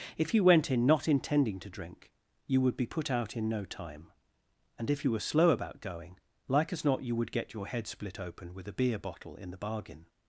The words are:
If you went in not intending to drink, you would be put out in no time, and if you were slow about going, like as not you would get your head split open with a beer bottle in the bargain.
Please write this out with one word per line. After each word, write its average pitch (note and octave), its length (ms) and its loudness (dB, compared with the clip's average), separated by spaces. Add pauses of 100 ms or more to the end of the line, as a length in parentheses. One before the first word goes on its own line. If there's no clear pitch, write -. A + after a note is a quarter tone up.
(180)
If D#3+ 160 0
you G#3+ 100 6
went F3 280 8
in A#2+ 140 4
not C#3+ 220 4
intending C3+ 540 2
to - 80 -12
drink, F2 420 -12 (360)
you C3 140 2
would B2+ 160 2
be A#2+ 80 0
put - 260 -4
out A#2+ 260 -2
in A2 120 0
no A2 160 -2
time, D#2+ 440 -10 (720)
and A#2 120 -4
if C#3+ 140 -2
you C3 80 2
were G#2+ 80 0
slow E3 300 4
about F#2 300 -2
going, E2+ 380 -10 (300)
like D3 240 0
as D#3+ 120 -8
not C3+ 200 0
you A#2 100 -2
would A2+ 180 -2
get - 220 -4
your G2+ 140 -8
head A#2 180 -6
split - 320 -10
open F2+ 360 -10
with F#2 120 -12
a G2+ 60 -8
beer A#2+ 260 0
bottle F2 380 -10
in F#2 140 -10
the F2+ 60 -10
bargain. G2+ 500 -8 (220)